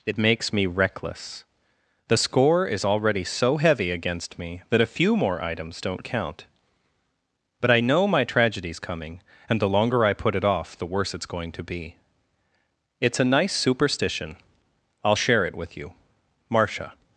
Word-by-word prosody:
It - - -3
makes 110 +1 +2
me 100 -3 +1
reckless; 95 +1 -3 0.6
the 115 - +3
score 150 - +4
is - - -3
already 105 -2 +1
so 125 - +1
heavy 155 - +3
against 85 -1 -5
me 85 +1 -10
that 115 - +4
a 115 - +1
few 205 +8 +3
more 90 - -1
items 85 0 -7
don't 95 -2 -6
count. - - -6 1.1
But 120 0 +3
I 120 - +7
know 140 +11 +3
my 175 -5 +3
tragedy's 100 -9 0
coming, 85 0 -10 0.3
and 115 -2 +1
the 100 -2 +1
longer 115 +4 +3
I 100 - +4
put 110 -1 -2
it 95 - -2
off 100 -5 -1
the - - -6
worse 95 +1 -3
it's 85 - -8
going 85 -2 -8
to 90 - -10
be. 85 -1 -10 1.1
It's 120 +2 +1
a 130 -1 +3
nice 180 +8 +3
superstition; 130 - 0 0.7
I'll 105 0 +3
share - - +4
it - - -7
with - - -11
you, - - -12 0.5
Marcia. - - 0
100 Hz, 170 wpm, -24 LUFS, 90-125 Hz, 1.1 s, I